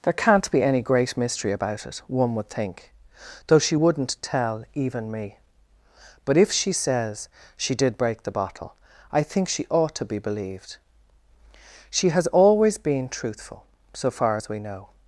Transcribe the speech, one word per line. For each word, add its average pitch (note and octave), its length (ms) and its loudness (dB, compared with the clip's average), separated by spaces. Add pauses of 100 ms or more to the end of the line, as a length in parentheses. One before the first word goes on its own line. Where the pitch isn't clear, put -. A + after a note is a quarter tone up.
There E3+ 100 0
can't G3+ 360 4
be C#3+ 140 2
any C3+ 180 2
great B2 340 2
mystery A#2+ 360 -2
about G2+ 340 -4
it, - 220 -14
one B2+ 280 0
would G#2+ 140 -6
think, - 420 -8 (560)
though D#3+ 120 8
she - 160 0
wouldn't D#3+ 480 2
tell A2+ 440 -2 (100)
even B2 360 -4
me; G#2+ 280 -8 (880)
but C#3+ 120 2
if G3+ 160 6
she - 180 -2
says A#2+ 580 -2 (280)
she - 180 -4
did B2 220 2
break A#2 260 -2
the G2+ 80 -6
bottle, - 440 -6 (360)
I D3+ 120 2
think F#3 260 -2
she - 200 -6
ought D#3+ 280 0
to A#2+ 100 -6
be G#2+ 140 -4
believed. G#2 580 -8 (1120)
She - 200 0
has E3 180 2
always G#3 500 6
been C3+ 320 -2
truthful, - 560 -10 (300)
so B2+ 160 -2
far A2 260 0
as G#2+ 140 -6
we G#2+ 100 -6
know." G2+ 300 -12 (200)